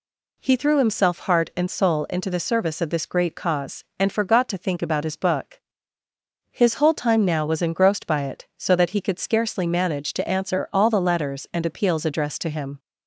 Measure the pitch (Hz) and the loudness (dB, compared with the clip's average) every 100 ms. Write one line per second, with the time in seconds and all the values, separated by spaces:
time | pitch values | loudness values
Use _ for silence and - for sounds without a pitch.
0 | _ _ _ _ - 254 285 294 233 - | _ _ _ _ 0 2 4 2 2 2
1 | 180 175 - 175 165 - 180 - 190 151 | 0 0 0 0 0 -2 -4 0 2 2
2 | 147 185 185 175 - 233 165 - - 165 | -2 -4 -2 -4 -2 -2 -2 -4 -2 -2
3 | - 180 175 - 180 147 139 - _ _ | -2 -2 -2 -2 -2 -2 -4 -12 _ _
4 | 196 - 190 233 254 185 - 180 160 151 | -2 0 2 2 2 -4 -4 -4 -2 0
5 | 156 - 185 147 - - _ _ _ _ | -2 -2 0 0 -4 -20 _ _ _ _
6 | _ _ _ _ _ - 240 - 302 311 | _ _ _ _ _ 2 2 4 2 2
7 | 240 226 196 160 156 160 165 165 190 202 | 2 2 2 0 0 0 -2 4 2 2
8 | - 151 139 - - _ - 180 175 208 | -2 -2 -2 -8 -16 _ 0 2 2 0
9 | - 180 - 220 226 - 170 170 180 147 | -2 -4 -2 0 0 -2 -2 0 0 -2
10 | 147 - - 190 190 180 - 196 220 214 | -6 -6 -2 -2 -2 -4 -2 2 2 2
11 | 180 170 143 139 - 175 160 - 190 160 | 2 0 -2 -4 -6 -4 -4 0 0 2
12 | 156 151 147 - 165 151 139 139 _ _ | 0 -2 -4 -4 -4 -4 -6 -10 _ _